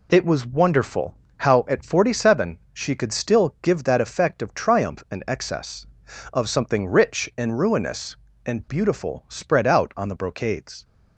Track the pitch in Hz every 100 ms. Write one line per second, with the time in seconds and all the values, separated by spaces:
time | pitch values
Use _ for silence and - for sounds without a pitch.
0 | _ 185 175 151 120 135 180 143 113 95
1 | 69 - _ _ 135 127 - 135 - 160
2 | 220 220 214 170 87 - _ - - 131
3 | 117 - - 226 165 _ 165 175 131 127
4 | 113 - 170 - 110 - - 233 101 -
5 | - 98 - 131 - 76 - - - -
6 | - - - 131 110 139 120 107 92 113
7 | - - - - 120 117 202 185 73 -
8 | - - - _ - 117 - 147 208 143
9 | 85 67 _ - - 143 117 156 76 -
10 | 101 92 92 - 117 80 - - _ _
11 | _